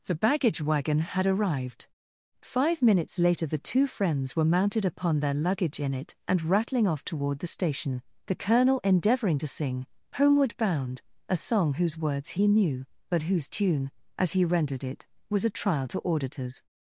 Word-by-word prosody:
The 180 Hz, -, -1 dB
baggage 220 Hz, -, +1 dB
wagon 150 Hz, 0 st, 0 dB
had 185 Hz, +4 st, -1 dB
arrived; 175 Hz, -, -2 dB, 0.5 s
five 305 Hz, +5 st, 0 dB
minutes 195 Hz, -7 st, +3 dB
later 175 Hz, -1 st, +2 dB
the 155 Hz, 0 st, -3 dB
two 260 Hz, -, +2 dB
friends 160 Hz, -, -2 dB
were 160 Hz, -1 st, +2 dB
mounted 200 Hz, +5 st, +1 dB
upon 175 Hz, -4 st, -1 dB
their 145 Hz, -1 st, -1 dB
luggage 170 Hz, +1 st, -1 dB
in 140 Hz, -2 st, -2 dB
it, 135 Hz, +3 st, -8 dB
and 185 Hz, -2 st, +1 dB
rattling 215 Hz, +7 st, +1 dB
off 155 Hz, -5 st, -3 dB
toward 140 Hz, -4 st, -3 dB
the 175 Hz, -, -4 dB
station, 145 Hz, -7 st, 0 dB, 0.2 s
the 190 Hz, -, -2 dB
Colonel 250 Hz, +4 st, +3 dB
endeavoring 195 Hz, -, +2 dB
to 150 Hz, -, -4 dB
sing 130 Hz, -3 st, -1 dB, 0.3 s
"Homeward 285 Hz, -2 st, +3 dB
Bound," 140 Hz, -, -2 dB, 0.3 s
a 185 Hz, -, +1 dB
song 170 Hz, -, +3 dB
whose 170 Hz, +1 st, -1 dB
words 150 Hz, 0 st, -2 dB
he 205 Hz, -, +3 dB
knew, 180 Hz, -12 st, +2 dB, 0.2 s
but 170 Hz, -3 st, 0 dB
whose 170 Hz, -5 st, -1 dB
tune, 155 Hz, -10 st, 0 dB, 0.3 s
as 185 Hz, -2 st, +2 dB
he 185 Hz, -1 st, +3 dB
rendered 150 Hz, -6 st, -1 dB
it, 130 Hz, +1 st, -8 dB, 0.2 s
was 205 Hz, 0 st, +2 dB
a 230 Hz, -, +2 dB
trial 160 Hz, -, -1 dB
to -, -, -3 dB
auditors. 135 Hz, -6 st, -3 dB
170 Hz, 175 wpm, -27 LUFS, 145-200 Hz, 0.5 s, minutes